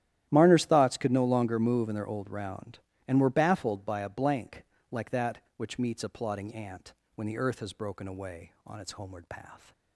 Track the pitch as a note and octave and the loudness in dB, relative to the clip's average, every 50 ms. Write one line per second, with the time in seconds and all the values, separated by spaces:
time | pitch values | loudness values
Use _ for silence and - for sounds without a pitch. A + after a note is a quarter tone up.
0 | _ _ _ _ _ _ D3+ D3 E3 F3+ F3 D#3 - - D#3+ D3 C3+ B2 - - | _ _ _ _ _ _ 6 8 10 10 8 8 6 4 6 6 6 4 2 -2
1 | - C3+ B2+ C3 B2+ B2 B2+ B2 A#2+ A2+ A#2 A2+ A2+ A#2+ B2 A#2+ A2+ A2 G#2+ G#2 | 0 2 2 2 2 2 2 2 2 0 0 0 0 2 2 0 -2 -2 -4 -6
2 | G#2 G2+ G#2+ G#2 F#2+ G2+ G2+ G#2 G2+ F#2+ F#2 - - - - - _ _ _ _ | -6 -6 -8 -8 -8 -10 -10 -8 -8 -8 -10 -12 -14 -18 -20 -20 _ _ _ _
3 | _ - C3 C3+ C3+ C3 B2+ D#3 D3+ E3+ F#3+ - - A#2 G2+ G2 G2+ - G#2+ G#2 | _ 2 4 4 4 4 4 4 4 4 2 2 2 -2 -4 -2 -4 -6 -4 -4
4 | G2+ G2+ G2 - C3+ C#3+ C#3+ A#2+ G2+ - - - _ _ _ _ _ _ - A#2 | -4 -6 -4 -2 0 0 0 -2 -6 -10 -18 -20 _ _ _ _ _ _ -8 -8
5 | A2 - - B2 A#2+ A#2+ A2+ - _ _ _ - A#2 G#2+ - - B2 A#2+ A2+ - | -6 -4 -4 -4 -4 -4 -6 -10 _ _ _ -10 -10 -8 -4 -4 -4 -4 -4 -6
6 | - G2+ _ - A#2+ G#2+ G#2 G2 G2 G#2+ A2+ A2 G#2+ G2 F#2 F2 _ - _ _ | -8 -10 _ -8 -6 -6 -6 -6 -8 -10 -10 -12 -12 -12 -14 -16 _ -20 _ _
7 | _ _ _ - G#2+ G#2+ A2 A2+ C3 B2+ A#2 - A2 G2 - - G#2+ G2+ F#2+ - | _ _ _ -8 -8 -6 -4 -4 -4 -4 -4 -4 -10 -12 -10 -8 -10 -10 -8 -10
8 | G2 F#2+ F#2+ F#2+ G2 F#2+ F2 E2 F2 - _ _ _ - G#2 G#2+ G2+ - - - | -12 -12 -10 -10 -10 -12 -12 -14 -18 -20 _ _ _ -16 -16 -14 -14 -14 -12 -14
9 | G2+ F#2+ F#2+ F2+ E2+ _ - - - - - - - - _ _ _ _ _ | -14 -14 -14 -18 -16 _ -16 -16 -16 -20 -20 -20 -20 -20 _ _ _ _ _